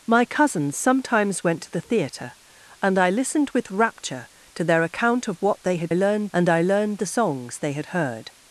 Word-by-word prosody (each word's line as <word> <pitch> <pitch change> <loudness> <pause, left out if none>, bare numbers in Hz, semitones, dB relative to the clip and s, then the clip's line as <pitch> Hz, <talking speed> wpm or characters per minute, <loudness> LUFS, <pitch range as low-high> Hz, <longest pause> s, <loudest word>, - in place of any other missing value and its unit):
My 235 +1 +5
cousins 185 - +1
sometimes 230 -7 +2
went 170 -2 0
to - - -15
the 175 - -4
theatre, 225 +6 -3 0.5
and 195 -1 +2
I 180 -1 +5
listened 270 - 0
with 245 -5 -2
rapture 190 - -2 0.3
to 175 - -3
their 165 -1 +4
account 235 +8 0
of 200 -6 -6
what 200 +1 0
they 180 -1 0
had 165 0 -4
learned, 205 +3 +1
and 175 +1 +2
I 165 -1 +4
learned 205 +3 +1
the 215 - -3
songs 145 - -2
they 150 -3 -3
had 150 +1 -7
heard. 130 -11 -4
195 Hz, 200 wpm, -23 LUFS, 165-230 Hz, 0.5 s, My